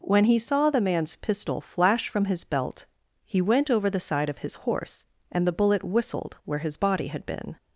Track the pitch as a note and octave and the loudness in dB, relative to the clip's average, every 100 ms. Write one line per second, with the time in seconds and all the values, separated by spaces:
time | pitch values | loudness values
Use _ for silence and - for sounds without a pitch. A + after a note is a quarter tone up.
0 | - G3+ G#3+ A#3 - C#4+ D4+ C#4+ G3 F3 | 4 4 6 4 2 2 2 2 2 0
1 | D#3 - - G3+ - B2+ - - F3+ A#3 | -2 -4 -4 -2 -2 -4 -6 2 2 2
2 | - G#3 G3 F3 - C#3 C3 - - _ | -2 -2 0 -2 -2 -2 -2 -8 -20 _
3 | _ _ _ F#3 F3+ B3 D4 A3+ G3 F3+ | _ _ _ 0 2 2 2 2 2 -2
4 | - D3 D3 C#3+ - - - F#3 - - | -2 -2 -2 -4 -8 -4 -2 -2 -4 -12
5 | - _ _ F3 F3 E3+ G#3 G3+ F3+ G#3 | -14 _ _ 0 0 2 2 2 0 0
6 | A3+ - - - - D3 D#3 D3 G3 F#3+ | 0 -4 -6 -12 -6 -4 -4 -2 0 0
7 | - - - - - D#3 _ | -2 -6 -6 -8 -8 -14 _